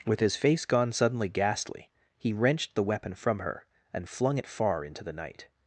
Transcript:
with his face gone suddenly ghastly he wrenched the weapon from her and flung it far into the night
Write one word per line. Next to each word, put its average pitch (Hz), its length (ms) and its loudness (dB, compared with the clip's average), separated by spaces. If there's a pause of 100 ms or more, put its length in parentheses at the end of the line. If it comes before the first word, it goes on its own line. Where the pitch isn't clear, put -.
with 110 140 2
his 107 160 4
face 156 300 2
gone 123 260 2
suddenly 117 380 2
ghastly - 600 -2 (280)
he 113 160 0
wrenched 127 420 2
the 107 80 2
weapon 101 300 -2
from 107 260 -2
her 90 260 -6 (280)
and 92 140 -6
flung 135 320 0
it 131 100 -4
far 92 380 0
into 73 200 -12
the 78 80 -8
night 78 360 -12 (180)